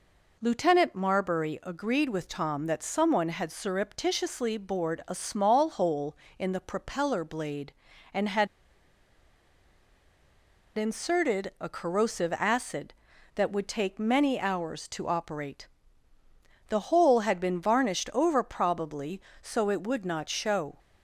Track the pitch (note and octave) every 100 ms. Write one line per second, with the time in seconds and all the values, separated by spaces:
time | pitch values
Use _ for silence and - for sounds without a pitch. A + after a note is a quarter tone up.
0 | _ _ _ _ A#3 A#3+ D#4 F4+ E4+ F#3
1 | F#3+ G3 F#3+ E3 D#3 D3+ - E3 G#3 C4+
2 | D4 F#3+ - - D#3 C#3+ D#3+ D#3 - -
3 | E4 A3+ E3 E3 E3 - G#3 F#3 G#3 -
4 | F4 F4+ F4 - A#3 A3 F#3+ F#3+ E3 E3
5 | - F3+ - G#3 G3 B3+ D#4+ - F3 C#3+
6 | D3 - - - F#3+ F#3 - F#3+ - -
7 | C#4+ G#3 D#3 D#3+ D3+ C#3+ C#3+ _ - -
8 | - G3 G#3 G#3 G#3 _ _ _ _ _
9 | _ _ _ _ _ _ _ _ _ _
10 | _ _ _ _ _ _ _ G#3+ A3 -
11 | - F4 D#4 G3 G3 - E3+ - E3+ F#3
12 | A3 - E3+ E3 F#3+ A#3+ - F3 - -
13 | _ - - - G3 G3+ G3 - F#3+ -
14 | G#3+ C4 C#4+ B3+ G3 F#3 E3 D#3 - -
15 | - E3+ - D3+ C#3+ - - _ _ _
16 | _ - - - _ - - G#3+ - E4+
17 | E4 A#3+ G#3+ F#3 F3+ F3+ G3+ A#3+ B3+ F3
18 | - A#3+ E4 C#4 A3+ - F3+ F3 D#3+ D3
19 | C#3+ F#3+ - - - - G#3 G3 G3 C4
20 | F3+ D#3+ D3+ - G#3+ G3+ G3+ - _ _